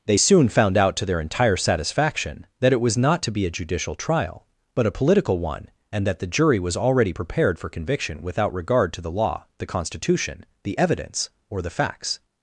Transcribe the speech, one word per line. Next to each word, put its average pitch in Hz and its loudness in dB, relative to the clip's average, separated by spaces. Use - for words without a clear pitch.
They 104 4
soon 160 6
found 101 2
out 98 4
to - -4
their 90 0
entire 92 0
satisfaction 90 -2
that 127 4
it 127 2
was 113 0
not 143 2
to 113 -6
be 101 -2
a 87 -2
judicial 82 -6
trial, 117 -4
but 120 2
a 101 2
political 139 2
one 78 -6
and 101 -2
that 95 -2
the 90 -6
jury 143 4
was 87 -2
already 113 2
prepared 104 0
for - -10
conviction 85 -6
without 90 -2
regard 92 0
to 85 -12
the 82 -6
law, 101 -2
the - -8
Constitution, 90 -4
the 104 -4
evidence, - -2
or 98 -4
the 85 -4
facts. - -6